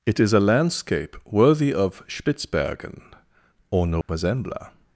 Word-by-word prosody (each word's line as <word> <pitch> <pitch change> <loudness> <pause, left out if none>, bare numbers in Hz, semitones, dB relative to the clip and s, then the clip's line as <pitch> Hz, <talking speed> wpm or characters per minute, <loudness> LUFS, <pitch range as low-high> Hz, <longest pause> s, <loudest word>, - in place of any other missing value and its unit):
It 110 -2 -1
is 110 -1 +4
a 110 - +7
landscape 155 - +1
worthy 145 +7 +4
of 95 -6 -2
Spitzbergen - - -5 0.7
or 90 -2 +1
Nova 80 -1 -3
Zembla. 90 +7 -4
105 Hz, 120 wpm, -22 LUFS, 90-135 Hz, 0.7 s, a